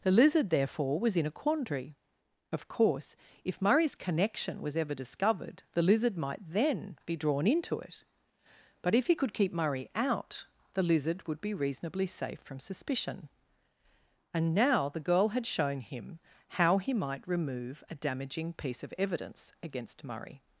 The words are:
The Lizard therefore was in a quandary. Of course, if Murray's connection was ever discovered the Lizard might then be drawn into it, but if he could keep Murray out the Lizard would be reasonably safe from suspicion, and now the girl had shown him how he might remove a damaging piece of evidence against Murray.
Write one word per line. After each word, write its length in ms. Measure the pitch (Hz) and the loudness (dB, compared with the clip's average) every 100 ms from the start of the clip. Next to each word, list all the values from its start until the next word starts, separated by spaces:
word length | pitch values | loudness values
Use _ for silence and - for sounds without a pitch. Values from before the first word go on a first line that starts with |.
The 80 | 190 | 6
Lizard 380 | 190 294 320 202 | 8 8 6 2
therefore 500 | 151 135 - 135 156 | 2 2 -2 -2 2
was 160 | 226 | 2
in 120 | 180 151 | 2 -2
a 40 | |
quandary. 600 | - 294 311 247 139 139 147 _ _ _ _ _ | -2 -2 -2 -2 -4 -6 -16 _ _ _ _ _
Of 160 | 151 - | -8 -8
course, 480 | - 220 143 - - - - | 4 4 4 -6 -16 -20 -8
if 160 | 180 - | -8 0
Murray's 340 | 190 277 320 | 4 4 4
connection 680 | - - 160 214 - - 127 | -2 -2 2 0 0 -6 -4
was 140 | 147 | -2
ever 200 | 147 151 | -2 -2
discovered 680 | 135 127 - 202 196 - - _ | -4 -8 0 0 0 -4 -12 _
the 100 | - | 2
Lizard 340 | 170 220 233 180 | 4 4 4 0
might 220 | 139 - | -4 -4
then 520 | 165 180 294 202 - 156 | -4 0 0 0 -6 -10
be 100 | - | -6
drawn 300 | 165 151 139 | -2 0 2
into 340 | 175 330 - - | 2 2 0 -6
it, 240 | - - _ _ _ _ _ - _ _ | -6 -18 _ _ _ _ _ -20 _ _
but 140 | 175 | 2
if 120 | 226 247 | 2 4
he 80 | |
could 180 | 330 254 | 2 2
keep 200 | - 196 | 2 0
Murray 360 | 170 156 131 127 | 2 0 0 -4
out 520 | 196 269 208 - - - _ _ | -2 0 0 -4 -12 -14 _ _
the 100 | - | -2
Lizard 440 | 170 165 139 180 - | 2 4 2 -4 -4
would 140 | 151 | -4
be 120 | 208 | -4
reasonably 520 | 196 143 135 165 190 | -2 -2 -2 -4 -2
safe 340 | 190 - 120 131 | -4 -4 -6 -8
from 180 | - 135 | -12 -10
suspicion, 680 | - 190 - 262 - - 143 _ _ _ _ _ _ _ _ _ _ | -8 -6 -4 -2 -2 -8 -14 _ _ _ _ _ _ _ _ _ _
and 200 | 165 165 | 0 2
now 340 | 170 269 226 143 | 4 4 2 0
the 140 | 165 | -4
girl 280 | 151 175 208 | 2 4 4
had 160 | 226 | 0
shown 360 | 233 - 143 139 | -2 0 0 -2
him 380 | 120 123 127 160 _ - _ | -6 -10 -10 -14 _ -20 _
how 300 | - 170 185 | 0 4 4
he 160 | 190 | 0
might 340 | 240 139 135 - | -2 -2 -4 -2
remove 560 | 175 147 127 123 143 - | -2 0 -4 -6 -10 -12
a 60 | |
damaging 580 | 147 143 131 139 - 165 | -6 -4 -4 -4 -6 -6
piece 280 | - 139 123 | -4 -6 -6
of 120 | 135 - | -8 -4
evidence 540 | 196 190 92 - - _ | -2 -2 -6 -10 -16 _
against 440 | 160 131 117 - | -8 -8 -8 -10
Murray. 360 | 135 113 - 135 _ _ | -8 -8 -8 -16 _ _